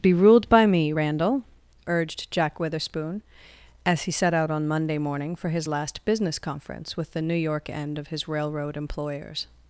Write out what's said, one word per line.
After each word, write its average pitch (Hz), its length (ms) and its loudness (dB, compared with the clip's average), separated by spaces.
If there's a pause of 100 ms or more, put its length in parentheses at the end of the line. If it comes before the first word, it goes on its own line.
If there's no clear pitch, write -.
"Be 185 120 6
ruled 214 360 8
by 226 160 8
me, 165 280 4
Randall," 156 520 0 (460)
urged 170 420 -4
Jack 156 300 -2
Witherspoon, 160 640 -6 (600)
as 175 200 0
he 185 80 -4
set 175 220 0
out 160 180 0
on 151 160 -2
Monday 156 320 0
morning 147 360 -4
for 175 140 -6
his 156 180 -2
last 147 380 -6
business 208 340 0
conference - 600 -10
with 160 160 -8
the 160 80 -2
New 165 140 -2
York 156 340 -2
end 147 280 -8
of 147 100 -10
his 151 200 -8
railroad 151 480 -4
employers. 147 720 -8 (220)